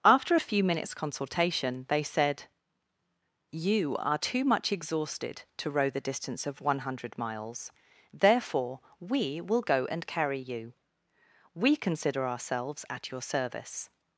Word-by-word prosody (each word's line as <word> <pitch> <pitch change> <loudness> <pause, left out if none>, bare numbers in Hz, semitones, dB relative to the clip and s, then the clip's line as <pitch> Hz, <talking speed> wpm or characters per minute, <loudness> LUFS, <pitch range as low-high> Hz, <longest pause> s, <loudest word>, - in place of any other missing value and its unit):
After 270 +6 +9
a 330 - +5
few 205 -2 +3
minutes 170 -4 +1
consultation, 140 -2 -1
they 150 +1 +3
said 145 -1 +1 1.1
"you 170 -2 +1
are 150 - +1
too 250 - +1
much 235 -6 +4
exhausted 160 -5 -3
to 155 - -3
row 140 -1 +3
the 135 0 -4
distance 135 +1 -4
of 145 0 -5
one 140 -1 +1
hundred 130 -3 -7
miles, 115 0 -6 0.4
therefore 195 - +4 0.2
we 175 - -1
will 225 +7 +1
go 130 - +3
and 165 +1 -5
carry 145 -5 0
you 120 -2 -8 0.8
we 255 - +5
consider 150 - -1
ourselves 125 +3 -4
at - - -7
your 130 -1 -7
service." 130 -2 -4
145 Hz, 140 wpm, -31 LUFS, 130-175 Hz, 1.1 s, After